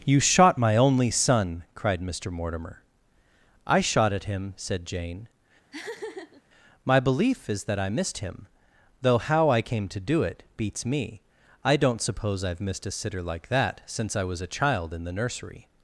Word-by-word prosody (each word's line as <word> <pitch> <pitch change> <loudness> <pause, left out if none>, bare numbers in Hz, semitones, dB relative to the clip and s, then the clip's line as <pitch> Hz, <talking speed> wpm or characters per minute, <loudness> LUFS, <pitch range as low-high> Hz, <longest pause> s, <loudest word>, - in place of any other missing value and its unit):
"You 140 0 +5
shot 185 +3 +7
my 110 -3 +3
only 125 -2 +5
son!" 90 - +2
cried 100 -5 -1
Mister 90 0 -7
Mortimer. 85 -1 -8 0.8
"I 185 - +5
shot 110 - +3
at 100 - -4
him," 100 -1 -6
said 95 -2 -6
Jane. 90 +3 -8 1.6
"My 130 0 +5
belief 135 - +1
is 105 -1 -4
that 105 -2 -2
I 95 -1 -2
missed 185 - -2
him. 115 -5 -11 0.5
Though 125 -3 +4
how 155 0 +3
I 115 -4 +4
came 110 -6 -4
to 105 - -9
do 95 - +1
it - - -6
beats 105 -3 -5
me. 120 -4 -4 0.4
I 135 +3 +5
don't 130 -7 +1
suppose 100 -3 -3
I've 90 -3 -5
missed 100 0 -6
a - - -7
sitter 95 +1 -5
like 85 -1 -9
that - - 0
since 110 -2 -5
I 95 - 0
was 90 0 -6
a 90 - -7
child 105 - -1
in 85 0 -9
the 90 - -8
nursery. 110 +5 -6
105 Hz, 180 wpm, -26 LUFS, 90-125 Hz, 1.6 s, shot